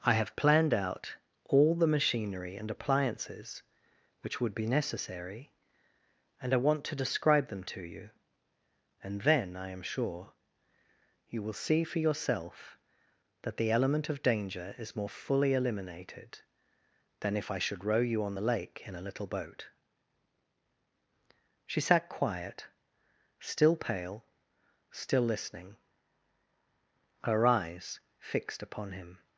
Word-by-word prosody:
I 120 - +6
have 110 -1 0
planned 155 +1 +6
out 95 -3 -2 0.3
all 150 +4 +6
the 165 -2 +4
machinery 100 -10 0
and 110 +1 -6
appliances 135 +2 -2 0.6
which - - -5
would 115 -5 0
be 110 - -2
necessary, 110 -3 -2 0.9
and 125 +1 +2
I 125 - +2
want 150 0 +3
to - - -4
describe 140 +1 +3
them 100 -3 -7
to 95 - -7
you, 85 -2 -11 0.9
and 100 +1 -6
then, 125 -11 +4
I 95 +1 -7
am 95 -1 -10
sure, 85 +1 -4 1.0
you 115 -3 -5
will 110 +1 -4
see 155 +9 +2
for 165 +1 -3
yourself 150 - -2 0.7
that - - -6
the 115 -1 +1
element 135 +7 +2
of 145 -2 -4
danger 100 -5 0
is 110 -2 -9
more 105 -1 -3
fully 135 +4 +1
eliminated 100 -9 -4 0.8
than 105 0 -1
if 105 - -4
I 95 - -3
should 95 +1 -2
row 110 +2 +3
you 115 -3 +1
on 100 -1 -4
the 95 - -5
lake 115 +1 -2
in 100 - -10
a 85 - -8
little 100 0 -7
boat." - - -7 2.0
She - - -1
sat - - +5
quiet, - - -4 0.7
still 155 +2 +5
pale, 95 - -5 0.7
still 130 -2 +1
listening, 105 -4 -4 1.5
her 110 +1 +3
eyes 90 -8 +2 0.2
fixed - - -4
upon 100 -2 -8
him. 90 -1 -12
110 Hz, 135 wpm, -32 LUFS, 95-135 Hz, 2.0 s, I